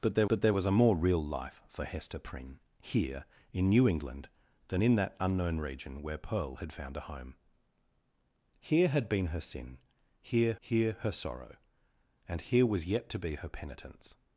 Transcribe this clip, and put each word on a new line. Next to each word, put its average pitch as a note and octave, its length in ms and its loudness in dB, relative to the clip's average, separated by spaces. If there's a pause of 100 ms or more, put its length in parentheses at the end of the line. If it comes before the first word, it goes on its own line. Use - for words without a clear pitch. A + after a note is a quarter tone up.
But G#2+ 140 0
there G#2+ 120 4
but G#2+ 140 2
there A2 120 6
was G2 140 2
a G2 40 4
more A2 260 6
real E2+ 260 4
life C#2 440 -6
for - 180 -8
Hester - 340 -8
Prynne, C2 400 -12 (240)
here, C#2+ 420 -2 (280)
in F#2+ 160 2
New A#2 200 6
England, C#2 400 -4 (380)
than F#2+ 160 0
in A#2+ 160 6
that G2 240 0
unknown F2+ 380 0
region C#2 420 -8
where D2+ 160 -6
Pearl D2+ 400 -4
had D#2 160 -10
found C#2 240 -10
a - 40 -6
home. C2+ 340 -12 (1200)
Here E3 300 2
had C3 180 2
been F#2+ 200 2
her D#2+ 140 -2
sin; B1+ 360 -10 (460)
here A#2 380 0
here, A2+ 400 0
her G#2+ 100 0
sorrow; B1+ 460 -8 (720)
and E2+ 100 -4
here B2 260 4
was F#2+ 220 0
yet G#2+ 220 -2
to G#2 100 -6
be E2+ 160 -4
her D#2+ 140 -10
penitence. - 640 -12 (220)